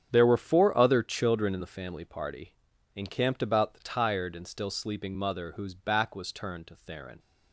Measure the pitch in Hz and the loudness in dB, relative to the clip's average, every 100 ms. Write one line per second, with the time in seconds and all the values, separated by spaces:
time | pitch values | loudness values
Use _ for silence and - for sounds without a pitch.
0 | _ 120 120 120 - 165 202 - 123 127 | _ 6 6 4 4 4 6 6 6 6
1 | - - 120 113 101 95 90 - 90 82 | 0 0 2 2 0 -2 -6 -8 -10 -10
2 | 85 - 73 67 - _ _ _ _ 101 | -10 -8 -8 -8 -16 _ _ _ _ -10
3 | 101 - 127 127 110 107 107 _ - - | -8 -2 -2 -2 0 2 0 _ -8 -2
4 | 113 98 90 85 90 - 101 - 107 104 | 0 0 -4 -8 -12 -8 -6 -6 -4 -4
5 | 98 95 98 92 85 76 98 90 - 107 | -4 -4 -4 -4 -8 -8 -10 -8 0 0
6 | 110 98 90 - 101 87 82 80 - 80 | 0 -6 -10 -10 -10 -10 -14 -20 -14 -12
7 | 65 57 _ _ _ | -14 -18 _ _ _